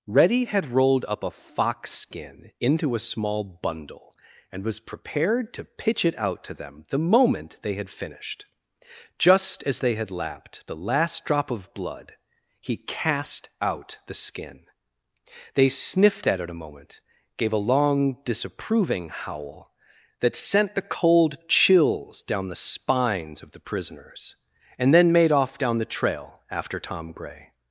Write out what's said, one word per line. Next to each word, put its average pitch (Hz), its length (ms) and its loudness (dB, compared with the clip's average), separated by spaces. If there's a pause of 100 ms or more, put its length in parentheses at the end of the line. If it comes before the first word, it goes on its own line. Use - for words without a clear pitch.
Reddy 185 380 4
had 185 260 -4
rolled 131 360 2
up 104 160 -4
a 92 80 -4
fox - 600 -4
skin - 680 -8
into 139 360 0
a 113 40 -2
small 107 440 -2
bundle, 82 720 -8 (360)
and 95 140 -8
was 107 140 -4
prepared 208 760 -4
to - 100 -12
pitch - 400 -4
it 165 140 0
out 101 260 -4
to - 100 -12
them 73 360 -14
the 135 80 -2
moment 165 640 2
they 104 140 -4
had 95 140 -8
finished. - 560 -12 (720)
Just - 460 4
as 143 160 0
they 123 160 2
had 107 160 -6
lapped 80 560 -8
the 82 80 -6
last 123 480 -2
drop 147 280 -2
of 101 220 -6
blood, 76 400 -8 (460)
he 120 180 -4
cast - 720 -4 (140)
out - 460 -4
the - 60 -10
skin. 73 480 -8 (920)
They 135 160 4
sniffed - 580 2
at 92 140 0
it 85 80 -6
a 82 60 -8
moment, 76 440 -14 (380)
gave 110 160 0
a 104 140 0
long, 139 580 2
disapproving 120 840 -2
howl, 76 640 -10 (480)
that 123 160 2
sent - 400 2
the 190 60 -2
cold 170 560 4 (100)
chills 117 760 4
down 95 280 -2
the 90 60 -8
spines 104 840 0
of 78 100 -20
the - 80 -20
prisoners, - 760 -8 (440)
and 131 140 4
then 175 180 8
made 170 200 6
off 135 260 2
down 120 200 0
the 113 80 0
trail 78 640 -4
after 90 300 -6
Tom 82 320 -8
Gray. 76 400 -14 (180)